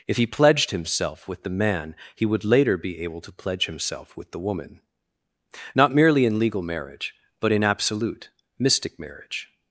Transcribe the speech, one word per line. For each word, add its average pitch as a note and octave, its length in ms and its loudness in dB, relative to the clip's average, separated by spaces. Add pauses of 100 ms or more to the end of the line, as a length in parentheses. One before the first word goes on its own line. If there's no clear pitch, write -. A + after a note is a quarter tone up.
If A2+ 100 0
he A#2 100 2
pledged D3 460 4
himself E2 560 -6
with F#2 160 -10
the G2 60 -8
man F#2 460 -2 (200)
he A2+ 100 -2
would G#2 200 -2
later A#2 320 4
be E2+ 240 -8
able E2+ 200 -8
to - 100 -18
pledge F#2 340 -4
himself D2 500 -10
with E2 160 -14
the E2+ 80 -10
woman: F2 420 -6 (920)
not C3+ 180 6
merely D3 320 6
in G#2+ 140 2
legal G#2+ 240 0
marriage, D2+ 500 -8 (260)
but A2 120 0
in G#2+ 120 2
absolute, G#2+ 680 -2 (300)
mystic - 400 -2
marriage. - 500 -14 (220)